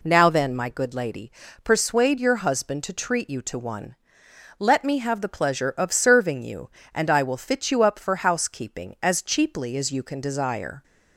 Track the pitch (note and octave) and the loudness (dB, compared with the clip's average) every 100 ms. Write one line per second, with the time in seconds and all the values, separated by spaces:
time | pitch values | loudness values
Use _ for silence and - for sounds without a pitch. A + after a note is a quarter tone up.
0 | D#3+ E3+ E3+ D#3 C#3 B2 A#2+ - C3 B2+ | 4 6 8 6 0 -2 -6 -4 -6 -4
1 | A#2+ G#2 A2+ - - - - A3 - A#3 | -6 -8 -14 -20 -20 -12 2 2 2 2
2 | B3+ C4+ B3 A#3+ F3+ C3+ - C#3+ C#3+ F3+ | 2 2 2 2 0 -2 -4 -6 -6 -10
3 | - - - C3+ - B2+ A#2+ G#2 - - | -4 -4 -2 -8 -6 -8 -8 -10 -12 -18
4 | _ _ _ - - _ G#3 C#4+ C#4 C#4+ | _ _ _ -20 -20 _ 2 2 2 -2
5 | A#3 A3+ G3 - C#3+ C3 C3 - F3+ - | -2 -4 -4 -2 -2 -2 -4 -4 -4 2
6 | B3 B3 F#3 C3+ A#2 F#2+ - _ - - | 6 6 4 -6 -8 -12 -14 _ -12 -4
7 | D#3+ D3 C3 B2+ - C4+ - B3+ G#3+ - | 2 2 2 -4 -4 -6 -2 4 4 2
8 | - F#3+ F#3+ E3+ - - A2 - F2+ - | -6 0 0 0 -4 -8 -12 -12 -14 -4
9 | F3+ F3 - - D#4 E3+ B2 C3+ C3+ C3+ | -2 -2 -2 -2 -2 -2 -6 -4 -4 -6
10 | - C#3 C#3 C#3 C3+ A2+ D#2 C#3 _ _ | -6 -8 -6 -4 -4 -4 -8 -12 _ _
11 | _ | _